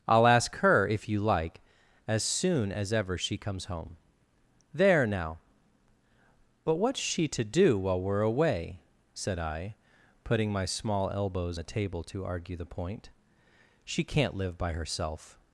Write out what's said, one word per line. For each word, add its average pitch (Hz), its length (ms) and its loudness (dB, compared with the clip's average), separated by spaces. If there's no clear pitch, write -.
I'll 113 200 8
ask 120 300 6
her, 135 300 6
if 104 200 -2
you 104 140 0
like, 90 400 0
as 107 160 0
soon 143 480 0
as 101 200 -4
ever 92 260 0
she 101 200 -4
comes 95 280 -6
home. 82 320 -10
There 165 320 4
now!' 85 340 -2
'But 160 120 2
what's 233 240 0
she - 300 -2
to - 140 -4
do 117 360 4
while 92 220 0
we're 98 200 0
away?' 110 560 0
said 92 260 -4
I, 82 360 -6
putting 110 280 0
my 98 140 0
small 98 440 -2
elbows 90 500 -4
the 82 80 -10
table 90 400 -4
to 95 200 -8
argue 90 320 -6
the 85 100 -10
point. 92 440 -10
'She - 200 -4
can't 135 320 0
live 92 220 -4
by 87 160 -2
herself. 80 680 -6